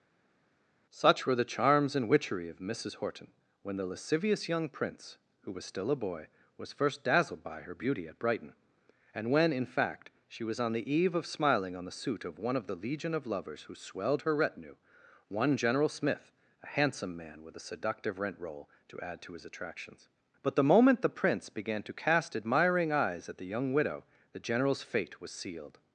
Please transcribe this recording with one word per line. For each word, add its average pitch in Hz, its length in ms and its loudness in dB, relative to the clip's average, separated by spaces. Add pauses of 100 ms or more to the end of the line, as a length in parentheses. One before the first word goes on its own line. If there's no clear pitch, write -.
(920)
Such - 360 6
were 131 80 4
the 120 100 2
charms 139 500 4
and 123 140 0
witchery 107 400 2
of 80 120 -14
Missus 104 340 -6
Horton - 360 -8 (320)
when 98 140 -4
the 95 100 -2
lascivious 170 600 -2
young 165 200 -2
Prince, - 500 -6 (220)
who 104 120 -10
was 90 120 -8
still 98 260 -4
a 147 60 2
boy, 87 320 -6 (280)
was - 160 -12
first 139 320 -2
dazzled 131 400 0
by 78 200 -10
her 85 120 -12
beauty 104 320 -2
at 76 140 -16
Brighton; 117 340 -2 (580)
and 110 200 -2
when, 160 200 6
in 127 140 -2
fact, 104 460 -2 (160)
she - 160 -8
was 113 160 -2
on 113 140 2
the 117 160 -2
eve 170 260 2
of 160 100 -2
smiling 110 480 2
on 90 120 -6
the 92 120 -10
suit 113 260 -4
of 90 140 -8
one 120 180 -2
of 110 120 -2
the 98 80 -4
legion 147 400 -4
of 139 100 -4
lovers 87 380 -4
who 95 100 -14
swelled 123 480 -2
her 156 140 0
retinue, 82 400 -2 (520)
one 127 280 4
General 127 320 4
Smith, - 440 -2 (300)
a - 60 -16
handsome 127 480 0
man 78 260 -14
with 80 140 -16
a - 100 -14
seductive 95 540 -4
rent 98 180 0
roll 76 320 -10 (180)
to - 120 -12
add 87 220 -8
to - 100 -14
his 82 120 -12
attractions. - 640 -12 (360)
But 135 100 2
the 139 100 4
moment 233 380 8
the 160 80 2
Prince 127 400 0
began 107 320 -4
to - 120 -12
cast 160 420 2
admiring 156 560 2
eyes 98 360 0
at - 100 -12
the 92 80 -10
young 127 280 -2
widow 98 300 0 (300)
the 98 60 -10
General's 131 440 0
fate - 360 -4
was 85 120 -12
sealed. 80 480 -10 (140)